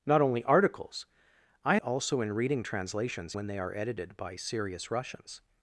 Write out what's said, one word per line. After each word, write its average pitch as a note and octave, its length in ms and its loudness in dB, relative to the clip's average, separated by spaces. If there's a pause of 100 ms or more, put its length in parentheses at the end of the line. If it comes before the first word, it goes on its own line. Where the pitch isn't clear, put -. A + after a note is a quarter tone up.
Not D3 160 6
only B2 220 4
articles; - 640 4 (580)
I F3+ 160 4
also B2+ 420 0
in G#2+ 100 0
reading B2 300 0
translations G2 720 -4
when G2+ 140 -4
they G2+ 100 -6
are F#2 160 -4
edited G2+ 420 -6
by F#2 200 -8
serious G2 540 -6
Russians. - 500 -6 (220)